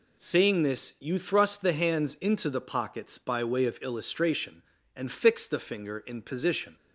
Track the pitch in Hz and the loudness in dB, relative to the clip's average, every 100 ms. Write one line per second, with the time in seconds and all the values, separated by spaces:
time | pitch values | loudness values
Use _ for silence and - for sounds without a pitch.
0 | _ _ - 175 202 190 147 131 - - | _ _ 2 4 4 4 2 2 0 -2
1 | 139 180 - 202 202 - 185 156 170 160 | -4 -4 2 2 4 2 2 2 0 2
2 | 147 - 190 214 147 127 - 127 110 113 | -2 -2 0 0 0 -4 -4 -4 -4 -8
3 | 104 - - 120 117 127 123 113 131 117 | -8 -8 -4 -2 0 2 0 -2 -6 -4
4 | - - 170 143 - - _ _ _ - | -4 0 0 0 -6 -12 _ _ _ -10
5 | 131 - 226 226 - 135 - 110 104 107 | -8 4 4 4 0 0 -4 -8 -6 -8
6 | - 120 - 127 160 156 - 80 _ | -8 -12 -8 -2 0 0 -6 -16 _